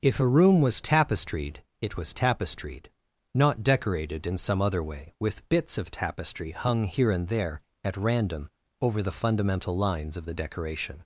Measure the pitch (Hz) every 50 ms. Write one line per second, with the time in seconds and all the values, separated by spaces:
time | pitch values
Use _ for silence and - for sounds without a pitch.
0 | - 135 120 - 131 123 127 151 180 190 196 170 143 127 - - - - 151 160
1 | 151 - 110 - - - - 80 73 73 76 - - _ _ _ - 101 - -
2 | 82 - - - 127 127 120 - - - - - - 73 62 65 - - _ _
3 | _ _ _ _ _ _ - 123 143 147 123 107 101 135 135 127 - 107 92 80
4 | 78 76 82 80 - 87 92 92 - - 101 95 98 101 95 87 78 76 73 73
5 | 73 78 _ _ 107 107 - - - _ 160 170 - - - - 87 - - -
6 | 95 82 - - 82 - - - 85 78 78 - - 123 120 113 110 92 - -
7 | 127 110 95 90 87 87 117 113 95 82 78 78 _ _ _ _ - 101 92 98
8 | 98 113 120 120 110 90 82 76 76 - _ _ _ _ _ _ 127 123 104 107
9 | 98 95 - - - 113 110 104 101 98 95 92 - - 87 92 101 98 90 78
10 | 76 78 78 90 78 82 80 80 80 78 - 90 82 78 80 - - - 76 80
11 | 90